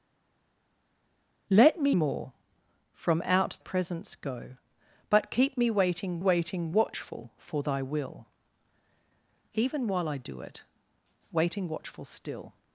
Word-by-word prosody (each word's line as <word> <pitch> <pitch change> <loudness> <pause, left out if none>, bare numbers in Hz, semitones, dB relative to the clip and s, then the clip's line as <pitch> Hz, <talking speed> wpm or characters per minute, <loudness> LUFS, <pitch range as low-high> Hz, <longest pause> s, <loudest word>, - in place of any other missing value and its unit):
Let 275 - +8
me 280 -5 +4
more 150 -5 0 0.6
from 165 -1 0
out 185 +1 +2
presence 180 -2 -4
go, 130 -2 -8 0.5
But 210 0 +4
keep 265 +2 +2
me 240 -1 +3
waiting 180 -4 0
waiting 175 -2 0
watchful 220 +5 -1
for 150 - -4
thy 140 -2 -1
will 135 -4 -5 1.3
Even 255 +4 0
while 180 -6 -1
I 145 - -3
do 70 - -10
it, - - -12 0.7
waiting 175 +3 0
watchful 155 -1 -8
still. - - -8
175 Hz, 115 wpm, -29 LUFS, 155-210 Hz, 1.3 s, Let